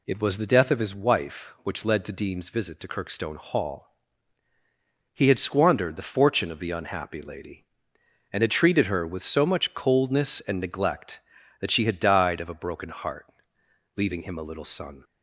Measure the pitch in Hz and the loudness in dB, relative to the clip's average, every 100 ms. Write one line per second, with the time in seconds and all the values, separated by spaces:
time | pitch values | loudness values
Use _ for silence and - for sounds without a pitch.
0 | - 104 104 95 104 127 131 113 104 101 | -6 -2 -2 -2 4 6 6 2 -2 -2
1 | 107 101 71 - - - - - 107 107 | 2 2 0 -12 -18 -8 -6 -4 0 0
2 | 95 95 101 92 87 117 92 80 - - | 0 -4 -4 -4 -4 -4 -6 -10 -8 -8
3 | - - 82 78 - 117 76 69 _ _ | -8 -8 -8 -8 -6 -4 -4 -10 _ _
4 | _ _ _ _ _ _ _ _ _ _ | _ _ _ _ _ _ _ _ _ _
5 | _ - 135 123 - 139 165 131 87 78 | _ 2 4 4 4 6 6 4 -2 -6
6 | - 127 139 - 87 80 85 85 82 87 | -6 4 4 4 -4 -6 -6 -6 -6 -10
7 | - 80 73 71 - - _ _ _ _ | -8 -12 -12 -14 -16 -20 _ _ _ _
8 | _ _ _ 101 110 - 170 165 101 95 | _ _ _ 0 0 4 6 6 2 0
9 | 82 92 - 147 151 185 - - 135 131 | -2 -6 -2 0 2 0 -2 -2 2 4
10 | 131 139 143 - - 95 90 92 95 73 | 4 0 0 -4 -4 -4 -4 -2 -2 -2
11 | - - _ - _ _ 101 - 110 92 | -14 -20 _ -20 _ _ -2 2 0 2
12 | 104 98 90 85 85 82 90 82 82 - | 4 6 4 0 -6 -6 -6 -6 -10 -8
13 | - 69 - _ _ _ _ _ _ - | -8 -8 -16 _ _ _ _ _ _ -4
14 | 101 87 98 82 78 80 76 - 73 69 | -4 -4 -8 -8 -8 -10 -8 -8 -10 -14
15 | _ _ | _ _